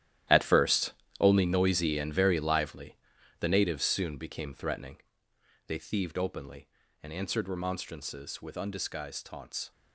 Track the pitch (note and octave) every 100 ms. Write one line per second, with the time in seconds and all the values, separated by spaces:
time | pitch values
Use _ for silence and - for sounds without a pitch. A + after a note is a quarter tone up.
0 | _ _ _ D2+ - D#2+ C#2+ - - -
1 | _ - G2 G2+ F2+ F2+ F#2+ F2+ D#2+ D2
2 | D2 D2+ F#2+ E2+ D2+ D#2 D2+ D2 C#2+ -
3 | _ _ - _ E2+ G2 F#2 D2+ - -
4 | F2 C#2+ D#2+ - D2 C#2+ D#2+ A#1 C2+ -
5 | _ _ _ _ _ _ _ D#2+ - G#2
6 | F2 F2+ F#2 - C#2 C#2+ - _ _ _
7 | D2+ E2 G2 A#2 F#2+ F2+ F2+ F#2 - D2+
8 | - C#2+ C#2+ - D#2+ F2 G2+ F#2+ - D#2
9 | D2 - - D2 B1 - - _ _